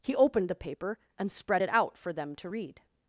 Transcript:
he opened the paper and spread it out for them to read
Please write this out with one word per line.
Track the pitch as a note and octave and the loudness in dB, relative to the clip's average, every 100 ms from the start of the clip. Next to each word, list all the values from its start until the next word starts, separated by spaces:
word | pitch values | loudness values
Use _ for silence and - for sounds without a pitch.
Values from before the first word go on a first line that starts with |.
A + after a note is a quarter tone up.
he | - | -2
opened | C4+ C4 A3+ F3+ | 4 4 4 0
the | |
paper | F3+ D#3+ D3 F#3+ A3 _ - | -4 -8 -8 -8 -8 _ -6
and | F#3+ | -6
spread | - - F#3 | -6 0 2
it | F#3+ | 4
out | A3+ G3 - | 2 2 -4
for | F3 | -8
them | D#3 D3 D3 | -6 -8 -10
to | F3+ | -10
read | A3 E3+ - _ _ | -8 -10 -14 _ _